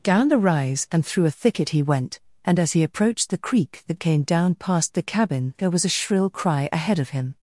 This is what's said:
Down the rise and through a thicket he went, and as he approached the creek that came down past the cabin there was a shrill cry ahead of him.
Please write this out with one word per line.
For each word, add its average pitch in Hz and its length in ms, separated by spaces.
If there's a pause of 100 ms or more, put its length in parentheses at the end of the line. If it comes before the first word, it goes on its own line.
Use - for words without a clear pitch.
Down 214 260
the 294 100
rise 143 520
and 160 140
through 180 200
a 156 60
thicket - 380
he 151 140
went, 139 360 (240)
and 175 140
as 170 140
he 165 100
approached 214 480
the 190 80
creek - 480
that 170 140
came 156 240
down 175 320
past - 400
the 175 80
cabin 135 560
there 185 100
was 175 160
a 190 40
shrill 190 380
cry 147 440
ahead 175 260
of 139 120
him. 131 260 (200)